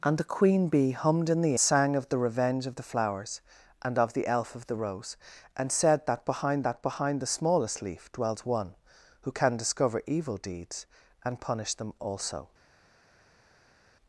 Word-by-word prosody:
And 145 +2 +3
the 170 - 0
queen 190 +1 +4
bee 140 -5 +4
hummed 155 +5 +2
in 165 0 +3
the 150 -7 +3
sang 140 +1 +6
of 135 -1 -2
the 135 - +1
revenge 125 +2 0
of 130 - -8
the 130 - -10
flowers, 110 -3 -3 0.4
and 125 -1 -1
of 115 -1 +3
the - - -2
elf 120 +1 -1
of 120 0 -13
the 120 - -4
rose 105 -4 -6 0.4
and 130 0 -3
said 155 -1 +4
that 120 -1 -1
behind 140 0 -1
that 120 -1 -2
behind 140 -1 -2
the 130 - -5
smallest 160 -7 +1
leaf 90 -6 -10
dwells 110 -3 -3
One, 110 -8 -2 0.5
who 135 - -6
can 130 -3 +2
discover 115 +1 +1
evil 150 - -3
deeds, 90 -3 -9 0.4
and 125 -1 -5
punish 110 -4 -3
them 110 -2 -9
also. 100 0 -5
125 Hz, 175 wpm, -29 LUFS, 115-145 Hz, 0.5 s, sang